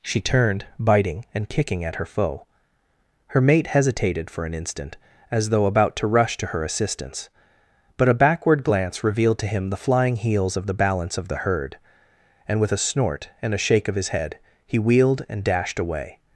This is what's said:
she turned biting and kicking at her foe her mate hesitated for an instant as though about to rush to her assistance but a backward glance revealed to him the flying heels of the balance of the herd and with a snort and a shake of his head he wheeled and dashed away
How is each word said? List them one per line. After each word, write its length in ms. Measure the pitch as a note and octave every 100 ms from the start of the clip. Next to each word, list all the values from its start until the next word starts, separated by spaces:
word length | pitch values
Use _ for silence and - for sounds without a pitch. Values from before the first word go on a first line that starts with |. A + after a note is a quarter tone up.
she 200 | - A2
turned 440 | - B2+ A#2 G2 - -
biting 460 | A2+ G#2 G2 D#2 -
and 160 | G#2 G#2
kicking 340 | - C#3+ F2+
at 120 | E2+
her 100 | -
foe 420 | - - F2+ C#2 - _ _ _ _ _ _ _ _
her 140 | C3+
mate 260 | C3 D#3+ -
hesitated 640 | C#3+ C3+ A#2+ G2 E2+ D#2+
for 140 | -
an 100 | E2
instant 420 | E2 E2 - C#2+ - _ _ _
as 200 | A#2 G#2+
though 180 | A2 G2+
about 280 | G#2+ G#2+ -
to 100 | G#2+
rush 300 | A2+ A2+ -
to 100 | F#2+
her 160 | E2
assistance 680 | D#2 - G#2 - C2+ - - _ _ _ _ _ _ -
but 120 | B2+
a 60 |
backward 480 | A#2+ C#3 E3 E3 D#3
glance 400 | - G2+ F2+ -
revealed 340 | A2 G#2 A2+ A2+
to 80 | G2+
him 220 | G#2 F#2+
the 80 | G2+
flying 380 | - B2+ B2+
heels 420 | A#2 A2+ G#2 F#2+ F#2+
of 80 |
the 80 | G2+
balance 440 | G2 G2 F#2+ E2+ -
of 80 | E2+
the 100 | C#2
herd 400 | G2 F2 C2+ - _ _ _ _ _ _ -
and 120 | G#2+
with 120 | G#2+
a 100 | G2+
snort 480 | - C#3 G#2+ C#2+ - _
and 100 | A2+
a 80 | G2+
shake 260 | - A2 G#2
of 80 |
his 120 | G2 F#2+
head 320 | F2+ D#2 - _ _
he 140 | _ A#2
wheeled 440 | A2 B2 C3 C3+ -
and 140 | G#2+
dashed 340 | G2 F2+ - -
away 400 | E2+ D#2 B1+ - _